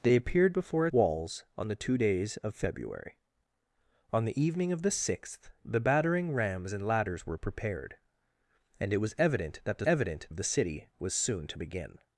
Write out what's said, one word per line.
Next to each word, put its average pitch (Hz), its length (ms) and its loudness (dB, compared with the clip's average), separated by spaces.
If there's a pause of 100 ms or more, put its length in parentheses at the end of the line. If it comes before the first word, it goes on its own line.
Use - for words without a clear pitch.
They 120 120 8
appeared 180 380 4
before 165 380 0
walls 82 520 2 (140)
on 107 100 -4
the 104 80 -2
two 127 220 0
days 104 400 2
of - 180 -6
February. 55 600 -6 (960)
On 113 120 2
the 113 160 -2
evening 175 320 2
of 165 100 -2
the 196 100 2
sixth - 600 -4 (120)
the 117 160 0
battering 160 520 2
rams 95 400 -2
and 101 160 -4
ladders 104 380 0
were 82 120 -4
prepared, - 600 -6 (840)
and 98 140 0
it 101 40 4
was 107 200 0
evident 120 460 0
that 104 160 -4
the 107 60 -2
evident 120 440 0
of 78 80 -10
the 95 80 -4
city 85 440 -2 (120)
was 92 140 -4
soon 87 340 -2
to - 100 -12
begin. 76 400 -8 (200)